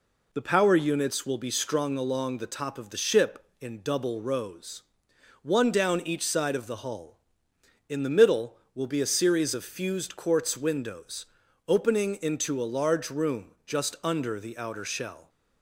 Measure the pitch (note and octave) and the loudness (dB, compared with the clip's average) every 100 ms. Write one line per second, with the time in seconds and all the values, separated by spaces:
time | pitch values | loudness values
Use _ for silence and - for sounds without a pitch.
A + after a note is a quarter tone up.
0 | _ _ _ C#3+ - F3 G3+ F3 D3 D3 | _ _ _ -8 2 6 8 6 4 2
1 | C#3 - C3+ B2+ B2+ - - D3+ C#3+ C3+ | 0 -2 -4 -4 -4 -4 0 0 0 -2
2 | C3 C3 C3 B2+ A2 - C#3 C3+ G#2+ G#2+ | -2 -2 -2 -6 -8 -6 -8 -8 -10 -6
3 | - G#3+ C#3+ - _ _ B2 A2 A#2+ C#3+ | 4 4 4 -2 _ _ -12 -8 -4 -2
4 | A#2+ A2+ A2+ C3+ G#2 E2+ - - _ _ | -2 -4 -2 -2 -4 -10 -16 -18 _ _
5 | _ _ - _ C3+ G#3 B3 G3 F#3 F3 | _ _ -20 _ 0 4 4 4 2 0
6 | D#3+ E3+ - E3 D3 C#3 A2 A2+ C3+ G#2 | -2 -4 0 0 0 -2 -6 -8 -8 -10
7 | D#2+ _ _ _ _ _ _ _ _ C#3+ | -12 _ _ _ _ _ _ _ _ -4
8 | C3+ D#3+ A3 B2+ A#2+ - _ B2+ C3 C#3+ | 0 8 8 8 -2 -14 _ -6 -2 0
9 | C3 - F3+ E3+ D3 B2 - - F#3 F#3+ | 0 2 4 4 0 -2 -8 -6 -4 -4
10 | - - E3+ D#3+ D#3+ B2 D3+ D3+ A2+ F2+ | -6 -8 0 0 0 -2 -2 -2 -6 -12
11 | - - - _ _ _ - G3 A3 G#3+ | -14 -14 -14 _ _ _ 2 2 4 2
12 | G3+ G3 D#3 D#3 - C3+ A#2 C3 D3+ D#3+ | 0 -2 -2 -2 -2 -2 -2 0 2 0
13 | - C#3 D#3 A#2+ F2+ _ - D3 C#3 - | -2 -2 -2 -2 -8 _ -4 -4 -4 -4
14 | E3 E3 B2 G#2+ A2 A#2 A#2 G#2 G2 - | -2 -2 -2 -6 -8 -8 -8 -8 -8 -8
15 | A#2 D#2+ - _ _ _ | -8 -12 -20 _ _ _